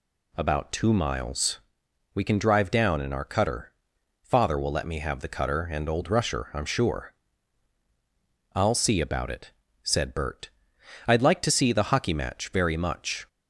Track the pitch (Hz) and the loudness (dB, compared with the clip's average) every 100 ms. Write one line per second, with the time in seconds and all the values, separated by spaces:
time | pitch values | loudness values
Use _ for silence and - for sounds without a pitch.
0 | _ _ _ - 80 73 - - 110 107 | _ _ _ -4 0 0 -2 0 2 4
1 | 71 67 62 - - - _ _ _ _ | 2 -2 -6 -2 -4 -4 _ _ _ _
2 | _ 101 101 104 107 104 101 117 107 76 | _ -4 0 2 4 4 4 2 2 0
3 | 69 67 69 - 98 58 - _ _ _ | -2 -6 -4 0 0 -2 -12 _ _ _
4 | _ _ _ 131 104 73 69 73 - 80 | _ _ _ 2 2 0 0 -2 -4 -6
5 | 76 67 - - 67 76 87 76 78 80 | -4 -6 -6 -4 -2 -2 -2 -4 -2 -4
6 | 82 113 - 57 - 73 76 - 117 50 | 0 -2 0 -6 -6 -8 -4 0 0 -2
7 | - _ _ _ _ _ _ _ _ _ | -10 _ _ _ _ _ _ _ _ _
8 | _ _ _ _ _ 92 101 120 - 95 | _ _ _ _ _ 2 2 4 2 2
9 | 69 65 60 60 - _ _ _ - - | 0 -2 -4 -10 -14 _ _ _ -2 -2
10 | 67 73 67 - - _ _ _ - - | -2 -4 -6 -8 -18 _ _ _ -20 -8
11 | - 120 139 180 - - 131 107 101 - | 2 4 6 4 0 2 2 2 2 0
12 | - 78 62 - - 95 87 80 85 - | 0 -2 -2 -6 -4 0 0 0 -2 -4
13 | - - - _ | -8 -8 -12 _